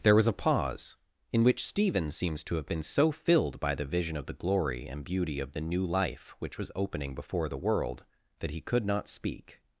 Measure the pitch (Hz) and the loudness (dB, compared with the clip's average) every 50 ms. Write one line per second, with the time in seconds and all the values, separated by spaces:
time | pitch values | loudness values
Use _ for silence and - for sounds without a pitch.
0 | - 110 104 110 104 113 - - - 160 147 107 71 65 55 - - - - _ | 6 8 6 8 6 4 2 2 0 2 2 2 0 -2 -4 -4 -6 -8 -8 _
1 | _ _ _ _ _ _ - 117 117 123 123 - - - - 196 214 196 113 95 | _ _ _ _ _ _ 0 4 4 4 4 4 0 0 2 2 0 2 2 0
2 | 82 78 78 - 92 85 78 76 - - 87 80 73 - 85 80 78 - - - | 0 2 2 2 2 2 -2 -2 -2 -2 -2 -4 -2 -2 -4 0 2 4 4 4
3 | 147 160 147 - - - 175 151 87 71 64 - - 73 71 - 71 69 80 90 | 4 2 0 -2 2 4 4 4 4 0 -2 -2 -2 -2 0 -2 -2 -2 0 -2
4 | 85 80 80 76 69 - 71 - - 90 98 95 80 69 64 62 - 64 67 73 | 0 0 -4 -6 -6 -6 -8 -4 0 0 2 2 2 0 -2 -4 -8 -8 -8 -8
5 | 69 - 90 95 87 78 71 69 69 67 - 76 78 80 87 90 95 85 87 95 | -6 -2 0 0 0 0 -2 -4 -4 -4 -4 -4 -2 0 0 0 0 0 0 0
6 | 95 67 60 - - - - _ 80 78 - - - - - 92 98 - - 76 | 0 -2 -4 -8 -16 -20 -10 _ -8 -8 -6 -8 -8 -6 -4 -4 -4 -4 -2 -6
7 | 71 69 67 69 - - - 87 80 73 69 67 80 104 110 87 69 60 64 - | -4 -4 -6 -8 -8 -4 -2 -2 -2 -2 -4 -4 -2 0 0 0 0 -2 -4 -8
8 | - _ _ _ _ _ _ _ - 76 73 80 - - 123 123 110 101 101 104 | -12 _ _ _ _ _ _ _ -6 -4 -4 -6 -4 0 0 0 0 0 -2 -2
9 | - - - - - 95 65 - _ - - _ _ _ _ _ | -2 -2 -4 -2 -2 -4 -4 -6 _ -20 -20 _ _ _ _ _